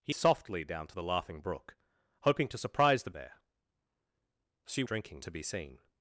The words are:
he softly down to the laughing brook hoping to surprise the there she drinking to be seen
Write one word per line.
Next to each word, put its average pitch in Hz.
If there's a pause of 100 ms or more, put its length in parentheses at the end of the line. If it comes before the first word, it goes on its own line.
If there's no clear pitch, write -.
he 147
softly 117
down 80
to -
the 90
laughing 85
brook - (460)
hoping 143
to -
surprise 143
the -
there 69 (1300)
she -
drinking 110
to 90
be 80
seen 71 (180)